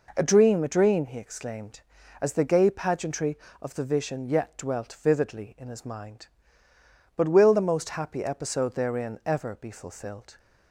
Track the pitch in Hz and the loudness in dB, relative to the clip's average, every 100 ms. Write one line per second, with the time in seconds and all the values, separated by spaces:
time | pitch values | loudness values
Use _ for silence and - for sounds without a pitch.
0 | - - - 202 220 190 151 180 202 196 | -6 -4 4 6 6 4 0 2 4 2
1 | 135 123 - - 120 110 104 - _ _ | -2 -10 -12 -12 -10 -10 -12 -18 _ _
2 | - - 147 - 143 175 196 196 185 175 | -20 -8 -4 -2 2 4 4 2 -4 -2
3 | 160 - 151 151 - - 131 - 135 147 | -4 -4 -6 -6 -18 -16 -12 -8 -2 -2
4 | - 131 127 156 - - 135 123 113 - | -2 -8 -2 -2 -2 -8 -4 -4 -6 -2
5 | 151 147 135 110 104 - 127 117 123 110 | 2 2 0 -4 -14 -16 -16 -14 -12 -12
6 | 104 107 - _ _ _ _ _ _ _ | -12 -16 -20 _ _ _ _ _ _ _
7 | _ - 160 175 214 214 185 165 - - | _ -2 4 8 8 6 2 -2 -4 -10
8 | 151 135 117 139 143 139 127 123 123 120 | -8 -6 -6 -6 -6 -2 -2 -2 -2 -2
9 | 117 110 - 151 120 101 117 - 90 - | -6 -8 -4 -4 -4 -12 -14 -14 -16 -12
10 | 104 104 - - _ _ _ | -12 -14 -18 -20 _ _ _